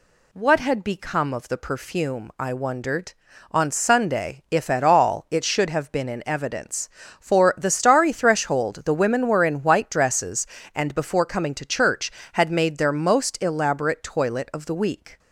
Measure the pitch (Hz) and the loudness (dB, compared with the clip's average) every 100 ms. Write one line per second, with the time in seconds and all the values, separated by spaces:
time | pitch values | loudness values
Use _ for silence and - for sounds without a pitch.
0 | _ _ _ 185 240 320 254 240 208 185 | _ _ _ -4 2 4 2 -2 -4 -6
1 | - 170 143 127 - 127 - 131 - 185 | -4 -4 -2 -6 -6 -8 -6 -10 -6 -4
2 | 147 127 110 - 131 127 131 127 123 151 | -4 -6 -12 -10 -8 -6 -6 -6 -4 -6
3 | 180 _ _ - - 160 156 - - 240 | -6 _ _ -20 -4 -2 0 -2 2 2
4 | 202 123 90 135 _ 160 - 127 143 170 | 2 -2 -4 -10 _ -2 0 2 6 6
5 | 117 - _ 156 - - 180 156 139 143 | 4 0 _ -4 -2 -2 0 -2 -4 -6
6 | 131 120 - 151 135 107 - - - - | -6 -8 -6 -4 -4 -8 -8 -10 -10 -14
7 | - - - 196 185 - 190 - 247 285 | -20 -20 2 6 6 4 -2 2 6 6
8 | 330 - 240 214 - 135 110 104 151 151 | 4 2 2 2 0 -2 -2 -4 -4 2
9 | 202 247 247 202 170 143 156 175 - 165 | 2 2 2 2 2 0 2 2 2 0
10 | 131 - 92 98 - - - - 147 139 | 0 0 -6 -8 -10 -14 -12 -6 -4 -4
11 | 147 185 165 196 151 139 139 - 226 113 | -2 -2 0 -2 -4 -6 -8 0 0 0
12 | - - - - 165 165 160 147 151 147 | -8 -12 -8 -2 0 2 0 2 0 2
13 | 165 240 - - 180 156 147 139 147 - | 2 2 0 -4 -4 0 0 0 -2 -4
14 | - - 127 120 - 151 151 165 208 - | -6 -2 -2 -2 -8 -10 -6 -2 -2 -4
15 | - - _ | -14 -20 _